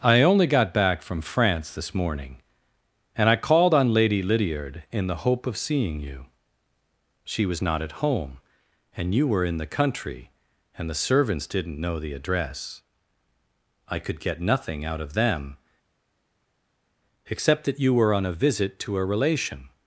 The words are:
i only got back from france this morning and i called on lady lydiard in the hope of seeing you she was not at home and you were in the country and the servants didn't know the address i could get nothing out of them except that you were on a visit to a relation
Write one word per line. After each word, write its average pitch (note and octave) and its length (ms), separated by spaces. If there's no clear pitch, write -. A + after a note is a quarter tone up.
i A#2+ 200
only F#3 240
got B2 280
back F#2 280
from E2+ 180
france F2 560
this - 180
morning C#2+ 480
and G#2+ 120
i A2+ 80
called E3+ 380
on C3 180
lady G#2+ 300
lydiard D#2+ 720
in G2 160
the F2 180
hope B2+ 220
of A2+ 100
seeing G2 420
you C2+ 260
she - 220
was F2+ 180
not D#2+ 180
at - 220
home E2 360
and F2+ 140
you C#3+ 140
were F#2+ 180
in E2+ 140
the D#2 80
country D2+ 640
and E2+ 120
the D#2+ 60
servants A#2+ 520
didn't D#2+ 340
know E2+ 180
the D2+ 140
address D2 680
i F2 100
could E2 220
get E2 200
nothing F2 440
out D#2+ 160
of D2 120
them D#2 440
except - 380
that C3+ 140
you C3 160
were A2 200
on G2 120
a F#2 60
visit G2+ 480
to G2+ 160
a F#2+ 80
relation G#2 640